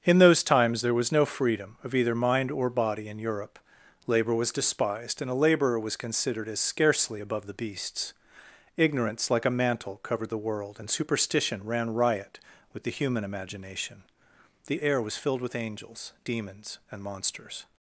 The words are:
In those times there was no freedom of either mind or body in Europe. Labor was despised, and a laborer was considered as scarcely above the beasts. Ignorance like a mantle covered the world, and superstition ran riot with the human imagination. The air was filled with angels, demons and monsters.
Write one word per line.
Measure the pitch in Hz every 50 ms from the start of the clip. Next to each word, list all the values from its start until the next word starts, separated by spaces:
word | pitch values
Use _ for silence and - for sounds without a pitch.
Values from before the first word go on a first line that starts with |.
| _
In | 180 175
those | 185 185 175 165 156
times | - - 147 127 120 117 117 110
there | 117 120 120
was | 120 120 117
no | 156 151 147
freedom | - - - 139 120 113 101 98 95 110 - -
of | 127 131
either | 127 120 117 117
mind | 117 120 123 127 131 135 127
or | 151 139 127 123
body | 123 123 113 107 104 104 107
in | 107 107 107
Europe. | 110 113 110 101 104 - _ - _ _ _ _ _ - _ _ _
Labor | - 117 113 110 113 113
was | 113 120 117
despised, | - 143 131 - - - 127 101 101 110 120 113 - -
and | 139 127
a | 127 131
laborer | 147 160 160 147 139 127 120 113
was | 107 110 -
considered | - - 117 113 - - 135 110 113 107 113
as | 107 -
scarcely | - - - - 156 156 143 - - - 113 104
above | 104 101 110 107 101
the | 101 98
beasts. | - 117 107 98 - - - - - - - - _ _ _ - - - - - - _ _ _
Ignorance | - 160 156 147 131 117 107 110 - - -
like | 123 117 -
a | 131
mantle | 123 123 127 123 120 113 - 101 95 -
covered | - - 123 110 113 107
the | 117
world, | 107 107 110 107 104 101 101 107 -
and | 107 104
superstition | - - 151 - 151 127 - - - 151 - - 117 98 98
ran | 107 117 117 117 117 110
riot | 117 120 120 113 98 101 - - - _ - - - _ _ _
with | 104 -
the | 120
human | 113 - 147 135 123 113 104
imagination. | 98 101 98 95 90 101 98 95 95 95 - - - 101 101 - _ _ _ _ _ _ _ - _ _ _ _
The | - 139 - 147
air | 143 143 131
was | 110 107 -
filled | - - 147 131 123
with | 123 120 -
angels, | 120 117 113 107 101 107 104 113 - - - _ _ _
demons | - 120 117 107 95 95 104 107 - - - _ _
and | - 101 98
monsters. | 101 98 95 92 - - - 110 107 - - - _ _ _ _